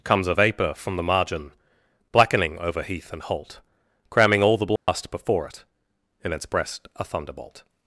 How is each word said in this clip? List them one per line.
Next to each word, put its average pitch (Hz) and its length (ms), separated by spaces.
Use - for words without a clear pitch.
Comes 98 240
a 90 60
vapor 98 440
from 98 200
the 87 80
margin, 87 480
blackening 98 460
over 85 240
heath 87 280
and 80 100
holt, - 380
Cramming 104 340
all 110 140
the 104 80
blast - 460
before 87 340
it, - 200
in 87 100
its 78 120
breast - 440
a - 60
thunderbolt. - 600